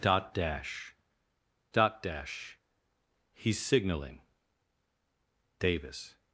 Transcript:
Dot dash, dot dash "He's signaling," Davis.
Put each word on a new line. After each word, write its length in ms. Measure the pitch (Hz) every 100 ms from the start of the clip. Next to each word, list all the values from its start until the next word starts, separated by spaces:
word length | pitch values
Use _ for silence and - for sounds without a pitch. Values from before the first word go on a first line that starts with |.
Dot 320 | 101 92 -
dash, 600 | - 82 71 - - - _ _ _ _ _ _ _ _
dot 280 | 117 110 -
dash 560 | 95 76 - - - - _ _ _ _ _ _ _
"He's 260 | _ 113 107
signaling," 640 | - 135 95 80 69 69 _ _ _ _ _ _ _ _ _ _ _ _ _ _
Davis. 560 | 92 85 69 - - _ _